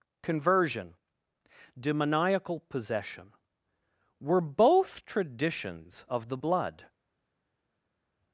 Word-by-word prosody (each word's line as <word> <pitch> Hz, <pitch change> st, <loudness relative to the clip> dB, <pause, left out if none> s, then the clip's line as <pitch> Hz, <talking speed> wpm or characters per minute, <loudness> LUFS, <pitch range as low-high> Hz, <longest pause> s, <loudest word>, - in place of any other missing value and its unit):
Conversion, 155 Hz, -, +1 dB, 0.8 s
demoniacal 155 Hz, +5 st, +1 dB
possession, 135 Hz, -9 st, -7 dB, 0.9 s
were 175 Hz, +7 st, +2 dB
both 235 Hz, -, +4 dB
traditions 120 Hz, -, -4 dB
of 120 Hz, -2 st, -5 dB
the 130 Hz, -, -5 dB
blood. 155 Hz, -, -2 dB
150 Hz, 65 wpm, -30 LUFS, 120-180 Hz, 0.9 s, both